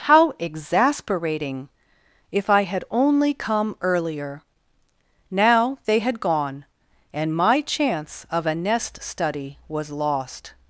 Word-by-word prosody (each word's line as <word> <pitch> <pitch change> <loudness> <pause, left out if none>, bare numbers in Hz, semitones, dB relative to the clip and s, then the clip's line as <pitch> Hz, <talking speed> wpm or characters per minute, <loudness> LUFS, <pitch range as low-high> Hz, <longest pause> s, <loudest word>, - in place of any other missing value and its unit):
How 310 0 +8
exasperating! 155 - -1 0.6
If 200 +1 -2
I 200 -1 +6
had 185 0 -5
only 290 +4 +3
come 215 -4 -2
earlier! 160 -5 -2 0.8
Now 230 +6 +4
they 215 0 +4
had 230 0 -2
gone, 145 -5 -2 0.5
and 155 +1 -2
my 225 - +4
chance 255 - -2
of 165 0 -2
a 155 - +1
nest 210 +8 -2
study 145 -4 -5
was 155 -1 -5
lost. 145 -3 -4
175 Hz, 120 wpm, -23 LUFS, 150-230 Hz, 0.8 s, How